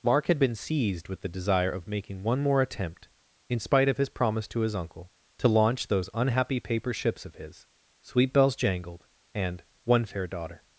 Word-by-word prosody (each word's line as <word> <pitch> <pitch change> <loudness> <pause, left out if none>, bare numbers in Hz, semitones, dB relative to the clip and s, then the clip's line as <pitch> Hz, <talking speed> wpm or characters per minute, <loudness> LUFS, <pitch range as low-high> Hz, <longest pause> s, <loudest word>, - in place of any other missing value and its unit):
Mark 135 +5 +3
had 170 -5 +3
been 125 -4 +3
seized 105 - -2
with 95 - -8
the - - -4
desire 95 0 +1
of 90 0 -7
making 100 -2 -6
one 125 +5 +1
more 140 -1 +4
attempt, 95 -10 -5 0.4
in 120 -1 0
spite 135 +5 +4
of 135 - 0
his 140 -1 +1
promise 110 -2 -1
to 115 +2 -3
his 110 -2 0
uncle, 85 +1 -9 0.3
to 125 - +4
launch 110 +2 +3
those 95 -2 0
unhappy 125 +1 +1
paper 120 +1 -3
ships - - -2
of - - -14
his - - -15 0.4
'Sweet 125 +1 +2
Bells 135 -1 +5
Jangled' 90 - -3 0.3
and 90 -3 -4 0.2
'One 120 -1 +4
Fair 100 -3 -5
Daughter.' 85 -2 -9
110 Hz, 195 wpm, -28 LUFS, 95-125 Hz, 0.4 s, Bells